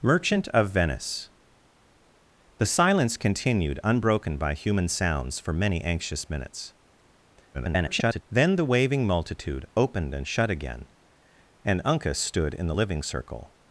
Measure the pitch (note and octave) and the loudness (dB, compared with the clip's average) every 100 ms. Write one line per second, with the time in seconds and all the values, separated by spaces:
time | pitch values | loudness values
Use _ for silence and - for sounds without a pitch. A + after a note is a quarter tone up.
0 | A#2 F3 - G2+ - A#2 G#2 F#2+ E2 B1+ | 4 2 2 0 2 2 4 2 0 -2
1 | - - - _ _ _ _ _ _ _ | -8 -10 -12 _ _ _ _ _ _ _
2 | _ _ _ _ _ _ G#2 - F3 G3 | _ _ _ _ _ _ 0 4 4 4
3 | A#2 - G#2 G2 C3 A2 D#2 C#2 G#2 A#2+ | 2 2 0 0 0 2 0 0 2 2
4 | A2 G#2+ - C#2+ D2 D#2 G#2+ G2+ F2 - | 4 2 0 -2 -2 -2 0 2 0 0
5 | F2+ D2 B1+ - - D#2+ G2+ E2+ F2 E2+ | 0 0 -4 -8 -4 0 0 0 -2 -4
6 | - D2+ - D2+ - - - _ _ _ | -4 -8 -6 -8 -8 -14 -16 _ _ _
7 | _ _ _ _ _ C2+ B1+ F2+ D#2 - | _ _ _ _ _ -8 -2 0 0 0
8 | A2+ F2 _ A2 E3 F#3+ D3 B2 C3 C#3 | 0 -2 _ 2 4 2 2 2 2 0
9 | A2 F2 E2 D#2+ - C2+ - - C3 F#2+ | 2 0 -2 -8 -6 -8 -2 0 0 0
10 | D2 C#2 C2+ - A2+ D#2+ C#2 A#1 - _ | -4 -4 -4 -2 0 -2 -6 -10 -14 _
11 | _ _ _ _ _ _ - F#2 C3 D#3 | _ _ _ _ _ _ 0 0 2 0
12 | - C2+ - - D2+ - F2 E2 G#2+ D#2 | 0 -2 -2 0 -2 0 -2 0 0 -2
13 | - C2 - A#1 - _ _ | -4 -8 -8 -12 -14 _ _